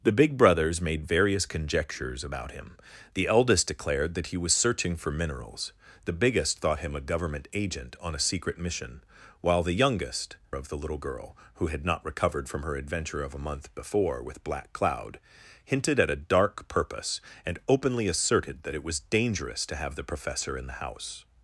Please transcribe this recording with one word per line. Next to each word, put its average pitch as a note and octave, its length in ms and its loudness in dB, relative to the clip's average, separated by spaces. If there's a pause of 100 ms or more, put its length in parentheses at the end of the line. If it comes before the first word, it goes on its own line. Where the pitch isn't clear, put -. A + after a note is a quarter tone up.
The A2 200 6
big D3+ 120 4
brothers E2+ 460 6
made D#2 240 0
various F#2+ 400 2
conjectures D2 760 -4
about C2+ 260 -8
him. - 260 -14 (380)
The F#2 140 0
eldest A2+ 400 6
declared D#2 480 0
that F2 120 -2
he F#2 100 -4
was E2+ 140 0
searching A#2 440 2
for D#2+ 160 -4
minerals; C#2+ 640 -4 (320)
the F2 180 0
biggest A2 340 2
thought D2+ 220 0
him D2 160 -6
a C#2+ 60 -6
government D#2 520 -2
agent F2+ 480 -4
on E2+ 140 -6
a D2 120 -2
secret - 300 -4
mission; D#2+ 460 -6 (380)
while F2 200 4
the F2 160 0
youngest, A#2+ 600 0 (160)
of C2+ 160 -8
the D2+ 80 -6
little D2+ 220 -6
girl, C2 360 -8 (200)
who E2 140 -2
had D#2 180 -4
not E2+ 180 -2
recovered C#2 460 -2
from D2 140 -6
her D2+ 100 -2
adventure D2 480 -6
of C2+ 100 -8
a C#2+ 120 -8
month D2 280 -8
before D2+ 480 0
with B1+ 220 -12
Black D2 300 -6
Cloud, C2 460 -2 (460)
hinted C3+ 340 2
at D#2+ 120 4
a C#2+ 180 -6
dark F#2+ 400 2
purpose - 500 -2 (280)
and F2 200 -4
openly B2 400 4
asserted E2 560 0
that D2 120 -6
it C#2+ 80 -4
was E2 260 -6
dangerous G#2+ 560 0
to D2+ 100 -6
have C#2+ 200 -6
the D2+ 160 -8
professor - 440 -6
in C2 120 -8
the - 160 -10
house. - 420 -10 (180)